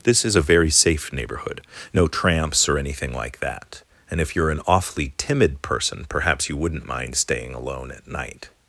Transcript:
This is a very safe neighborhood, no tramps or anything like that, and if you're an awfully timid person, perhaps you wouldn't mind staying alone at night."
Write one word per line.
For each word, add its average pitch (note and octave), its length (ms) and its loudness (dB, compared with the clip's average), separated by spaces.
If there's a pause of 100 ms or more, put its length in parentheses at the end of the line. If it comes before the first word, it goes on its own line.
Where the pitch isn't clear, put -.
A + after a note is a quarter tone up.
This A#2+ 220 4
is G#2+ 100 0
a F2 60 8
very E2 280 6
safe D#2 440 2
neighborhood, - 480 -8 (320)
no F2 140 6
tramps D#2+ 640 2
or C#2+ 100 2
anything C#2 360 -4
like A#1+ 260 -8
that, - 420 -8 (280)
and E2 100 -2
if D#2 160 -2
you're D#2+ 140 2
an D#2 160 -2
awfully F2+ 520 2
timid G2 440 2
person, - 460 -4
perhaps - 420 -2
you D2 60 -4
wouldn't D2+ 300 -4
mind B1 300 -8
staying B1 380 -2
alone B1+ 380 -8
at - 160 -20
night." - 420 -10 (180)